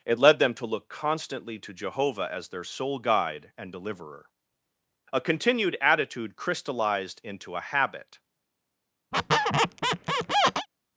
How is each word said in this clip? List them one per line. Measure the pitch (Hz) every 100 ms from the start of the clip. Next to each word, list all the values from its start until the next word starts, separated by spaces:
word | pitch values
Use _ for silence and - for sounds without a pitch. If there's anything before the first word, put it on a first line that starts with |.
It | - 117
led | 139 147
them | 135 113
to | 117
look | 107 _
constantly | - 151 156 - 131 117 110
to | -
Jehovah | 90 98 127 143 104 90
as | 90 -
their | 92
sole | 87 - 135 135
guide | 120 107 82 76 - -
and | 95
deliverer. | 90 98 92 78 73 - _ _ _ _ _ _ _ _
A | 131
continued | - 160 240 247 190 147
attitude | 139 156 135 127 110 -
crystallized | - - - 123 107 101 95 -
into | 110 98 - 87
a |
habit. | - 143 127 90 - - _ _ _ _ _ _ _ _ _ 269 - 906 605 - 320 - 494 - - 539 - 807 587 - 855 _ _